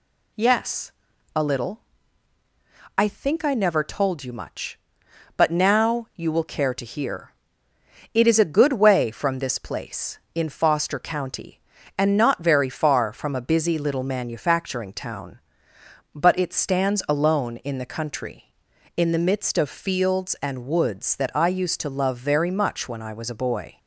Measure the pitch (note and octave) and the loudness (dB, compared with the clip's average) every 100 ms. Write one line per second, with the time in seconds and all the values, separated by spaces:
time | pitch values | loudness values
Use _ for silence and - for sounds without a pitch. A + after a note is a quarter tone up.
0 | _ _ _ - A#3 B3 - - - _ | _ _ _ 0 2 2 -2 -10 -12 _
1 | _ _ _ - D3+ C3+ B2+ A3 _ _ | _ _ _ -2 0 0 -2 -6 _ _
2 | _ _ _ _ _ _ _ _ - - | _ _ _ _ _ _ _ _ -6 -2
3 | G#3 - C4+ D#4+ D4 C4 F#3+ D#3+ D3+ - | -2 -2 -4 -2 -2 0 0 0 -4 -2
4 | G3 E3 B2+ A#2+ E2 - - - _ _ | -2 -2 -8 -10 -12 -10 -12 -12 _ _
5 | _ - - - E3+ E3+ F#3 G#3+ A3+ A#3+ | _ -20 -16 0 2 4 4 4 2 0
6 | A3+ - E3 D#3+ D#3+ - C3+ B2+ A#2 - | -6 -6 -2 -2 -2 -2 -2 -2 -8 -6
7 | B2+ F#2+ - _ _ _ _ _ _ - | -4 -6 -10 _ _ _ _ _ _ -20
8 | - A3 A#3 A3 F3+ D#3 C#4 A3+ G#3+ F#3 | -2 4 4 6 4 6 4 6 6 6
9 | A#2 - C#3 C3 B2+ - - A#2+ - - | 2 -2 -2 -2 -4 -6 -6 -8 -8 -12
10 | - - _ E3+ D#3+ - D#3+ D3+ - C3+ | -12 -14 _ -4 -4 2 2 2 -2 -8
11 | - D#3 C3+ - - _ _ _ - - | -6 -6 -6 -8 -14 _ _ _ -10 0
12 | G3 G3+ A#3+ - E3 D3 C3+ - D3+ C3+ | 2 4 4 4 4 4 2 2 4 4
13 | A2 - D3 C#3 B2 D#3+ D#3+ D#3 D3 C3+ | 2 -2 -4 -4 0 0 2 -2 -2 -2
14 | C3 C3 A#2+ A#2 F3 E3+ - B2+ G2+ - | -2 -4 -6 -4 0 0 0 -8 -8 -10
15 | A#2+ G2+ F#2 - _ _ _ _ - - | -8 -10 -12 -16 _ _ _ _ -20 -20
16 | _ D3+ E3+ - F3+ - - F#3 G3 G3+ | _ 2 4 4 -2 -4 -2 0 0 0
17 | - D3 D3+ D#3 A#2+ A#2 C#3+ C3+ B2 - | -2 2 2 2 -2 -6 -6 -6 -6 -6
18 | D3+ - G2 - _ _ _ _ _ - | -6 -6 -10 -12 _ _ _ _ _ -2
19 | E3+ E3 F3 G3+ - - D3 - - F#3 | 0 2 0 0 0 0 -2 -4 -4 0
20 | F#3 F#3 F3+ - C#3 C3 B2 E3+ C3+ F#2+ | 0 0 -4 -6 -6 -6 -2 0 0 -2
21 | - - C3+ D3 F3 F#3 F3+ - D3 C3+ | -8 -4 -2 0 0 0 -4 -4 -6 -2
22 | C3+ B2 C3 D3 F3 F#3+ F#3+ - - A2+ | -2 -2 0 0 0 -2 -2 -4 -10 -8
23 | A2 G#2+ A#2 A2+ B2+ A2 - - | -10 -10 -10 -4 -2 -2 -6 -16